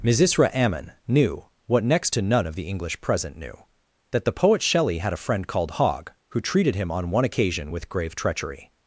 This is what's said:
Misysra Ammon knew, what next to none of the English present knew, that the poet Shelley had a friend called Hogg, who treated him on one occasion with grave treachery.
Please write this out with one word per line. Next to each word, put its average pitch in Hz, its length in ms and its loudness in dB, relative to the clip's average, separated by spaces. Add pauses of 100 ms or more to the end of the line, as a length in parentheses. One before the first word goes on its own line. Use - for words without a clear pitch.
Misysra 120 520 4
Ammon 107 380 0 (140)
knew, 117 380 2 (220)
what 117 160 4
next 143 320 0
to 113 80 0
none 104 240 2
of 80 100 -6
the 87 140 -6
English 85 320 -6
present 87 340 -2
knew, 73 300 -14 (460)
that 117 120 -2
the 113 80 2
poet 208 300 4
Shelley 117 380 0
had 92 120 -2
a 85 60 -4
friend 98 280 -2
called 82 260 -2
Hogg, 78 400 -2 (180)
who 120 100 -2
treated 170 340 2
him 92 160 -2
on 87 200 -2
one 120 160 2
occasion 82 480 -2
with 85 180 -8
grave 82 240 -4
treachery. - 560 -6 (160)